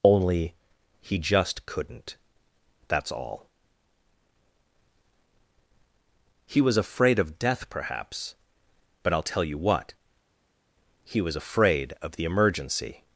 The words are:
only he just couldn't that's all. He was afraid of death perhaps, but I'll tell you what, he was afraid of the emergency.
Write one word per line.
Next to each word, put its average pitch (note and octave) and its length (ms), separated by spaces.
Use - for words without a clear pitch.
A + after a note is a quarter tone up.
only F2+ 520
he - 180
just F2+ 480
couldn't - 520
that's - 180
all. A#1 380
He - 140
was C3 160
afraid A#2 440
of D#2 200
death B2 300
perhaps, - 640
but E2+ 120
I'll D#2+ 100
tell F2+ 220
you D2 120
what, E2+ 360
he - 160
was D#2+ 160
afraid D#2 560
of D#2+ 140
the E2 80
emergency. E2 800